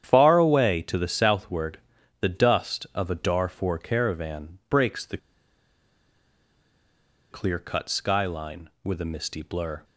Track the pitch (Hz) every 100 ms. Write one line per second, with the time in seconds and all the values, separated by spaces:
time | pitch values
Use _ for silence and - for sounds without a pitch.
0 | - 127 147 170 165 147 117 85 82 90
1 | 85 - 110 101 - 85 80 - _ _
2 | _ _ 95 90 120 101 - - - -
3 | 90 87 95 90 90 - 92 82 - 117
4 | 120 82 80 76 76 90 _ 139 123 -
5 | - - _ _ _ _ _ _ _ _
6 | _ _ _ _ _ _ _ _ _ _
7 | _ _ _ - 98 87 - 87 - -
8 | - 98 95 80 78 78 80 _ 104 87
9 | 82 78 - 78 76 87 82 76 _